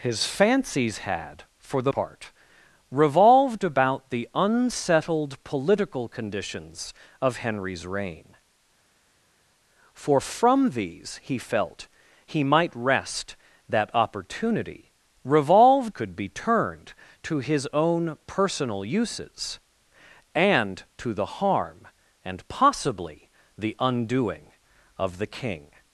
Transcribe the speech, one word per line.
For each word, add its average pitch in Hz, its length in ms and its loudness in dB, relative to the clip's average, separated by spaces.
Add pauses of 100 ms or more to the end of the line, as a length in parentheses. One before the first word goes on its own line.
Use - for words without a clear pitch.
His 117 240 -2
fancies 196 720 2
had, 80 460 -6 (160)
for 135 240 -2
the 135 100 2
part, - 400 -6 (580)
revolved 202 720 6
about 135 480 0
the 120 240 -4
unsettled 170 1080 0
political 147 640 -2
conditions 95 840 -10 (300)
of 127 140 0
Henry's 95 500 -6
reign, 92 500 -8 (1600)
for 139 300 2
from 254 480 2
these 98 480 -8
he 131 200 -6
felt 101 500 -4 (380)
he 151 180 -2
might 151 300 2
wrest 120 640 -2 (320)
that 107 260 0
opportunity 110 960 -4 (320)
revolved 202 720 6
could 95 200 -6
be 95 140 -6
turned 117 680 -4 (300)
to 156 160 -4
his 135 320 -2
own 165 460 0 (100)
personal 123 560 -2
uses - 800 -6 (720)
and 143 480 2 (140)
to 117 160 -6
the 95 260 -4
harm, 135 480 -2 (380)
and 92 240 -10
possibly 95 800 -2 (280)
the 110 220 -4
undoing, 120 720 -2 (460)
of 90 220 -4
the 104 80 -4
King. 80 440 -10 (240)